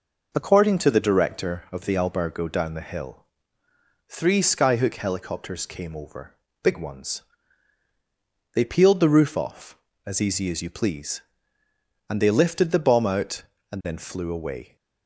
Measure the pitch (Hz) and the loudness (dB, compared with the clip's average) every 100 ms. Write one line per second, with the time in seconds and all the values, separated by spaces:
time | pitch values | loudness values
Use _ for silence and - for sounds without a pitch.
0 | _ _ _ - - 202 208 190 143 110 | _ _ _ -6 4 4 6 4 4 4
1 | 104 95 85 - 90 87 - 90 - 95 | 2 2 2 -2 -6 -6 -8 -8 -4 -2
2 | 90 92 85 80 82 90 82 80 78 85 | -2 -2 -4 -4 -4 -4 -4 -6 -10 -10
3 | 67 - _ _ _ _ _ _ _ _ | -10 -14 _ _ _ _ _ _ _ _
4 | _ - 165 202 180 - 131 117 123 - | _ -2 0 2 0 2 2 4 0 -2
5 | 101 92 - 92 - 92 - - 82 78 | -6 -6 -6 -8 -8 -10 -10 -10 -10 -10
6 | 73 - 67 _ _ _ - 85 78 67 | -12 -14 -16 _ _ _ -2 0 -10 -10
7 | 67 - _ _ _ _ _ _ _ _ | -12 -12 _ _ _ _ _ _ _ _
8 | _ _ _ _ _ - 120 - 185 190 | _ _ _ _ _ -2 0 4 4 6
9 | 165 151 143 - 65 - - - _ _ | 6 6 4 0 -6 -10 -20 -20 _ _
10 | - 98 104 90 95 82 85 - 107 76 | -10 -2 -2 -2 -4 -4 -8 -2 -4 -2
11 | 71 - _ _ _ _ _ _ _ _ | -10 -12 _ _ _ _ _ _ _ _
12 | _ 104 104 110 170 - 170 175 143 120 | _ 2 2 4 2 0 0 2 4 4
13 | 107 98 - - - _ _ 98 87 80 | 2 -2 -4 -10 -14 _ _ -8 -8 -8
14 | - 92 85 85 76 64 60 _ _ _ | -10 -8 -6 -6 -6 -10 -14 _ _ _